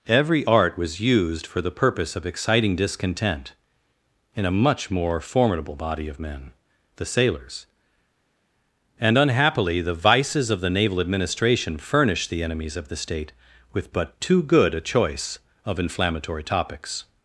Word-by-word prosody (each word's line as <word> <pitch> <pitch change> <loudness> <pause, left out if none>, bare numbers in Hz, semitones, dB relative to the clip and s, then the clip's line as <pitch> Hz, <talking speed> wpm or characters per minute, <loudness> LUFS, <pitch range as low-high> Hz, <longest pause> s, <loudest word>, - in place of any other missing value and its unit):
Every 145 +6 +4
art 110 -5 +4
was 85 +2 -5
used 90 -10 +2
for 90 - -5
the 90 0 -4
purpose - - 0
of - - -7
exciting 110 -5 +1
discontent 95 -5 -3 0.8
in 105 - -2
a 90 - +1
much 115 +2 +1
more 85 -2 -1
formidable 80 - 0
body 80 0 -6
of 75 +1 -12
men, 70 -4 -11 0.4
the - - -7
sailors; - - -1 1.3
and 110 +3 +4
unhappily 140 - +3
the 85 0 -3
vices 125 - +4
of 105 - 0
the 95 -1 -1
naval 95 0 +1
administration 95 0 0
furnished 110 - +1
the 85 -1 -4
enemies 80 -1 -6
of - - -9
the - - -8
State 75 -1 -6 0.4
with - - -5
but - - -5
too 180 -1 +3
good 155 - +5
a 80 - -5
choice - - -1 0.2
of 90 - -5
inflammatory 85 -3 -3
topics. - - -4
90 Hz, 150 wpm, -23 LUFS, 80-115 Hz, 1.3 s, good